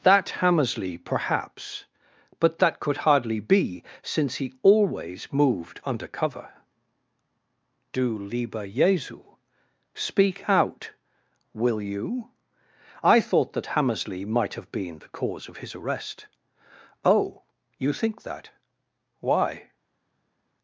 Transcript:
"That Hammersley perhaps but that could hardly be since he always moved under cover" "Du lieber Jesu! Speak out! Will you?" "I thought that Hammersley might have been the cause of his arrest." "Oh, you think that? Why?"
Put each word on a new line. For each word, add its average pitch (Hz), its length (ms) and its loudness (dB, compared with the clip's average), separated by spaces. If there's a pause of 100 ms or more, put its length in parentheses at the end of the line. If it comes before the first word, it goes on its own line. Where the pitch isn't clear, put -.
"That 190 260 4
Hammersley 123 680 0
perhaps - 880 -6 (540)
but 165 180 2
that 165 220 2
could 143 180 -2
hardly 120 420 2
be 107 440 2 (180)
since - 360 -2
he 131 260 -6
always 120 680 2
moved 131 540 0
under 110 220 -4
cover" - 480 -6 (1400)
"Du 127 260 0
lieber 107 500 -6
Jesu! 147 680 0 (580)
Speak - 560 0
out! 165 400 2 (640)
Will 110 260 0
you?" 104 520 -4 (720)
"I 214 180 6
thought 147 320 0
that - 240 -4
Hammersley 107 480 -2
might 110 300 0
have - 160 -12
been 87 260 -6
the - 160 -18
cause 98 340 -6
of 87 100 -16
his - 180 -12
arrest." 117 500 -8 (760)
"Oh, 175 380 2 (360)
you 139 140 0
think 220 300 -2
that? 76 300 -12 (680)
Why?" 143 520 -2 (920)